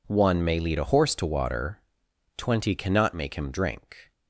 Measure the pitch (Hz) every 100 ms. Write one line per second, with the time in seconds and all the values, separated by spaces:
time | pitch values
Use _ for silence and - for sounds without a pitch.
0 | - 101 98 87 85 82 82 76 71 139
1 | 147 - 82 76 62 58 71 - _ _
2 | _ _ _ - - 113 107 90 95 98
3 | 110 85 71 - 71 67 92 57 _ -
4 | - _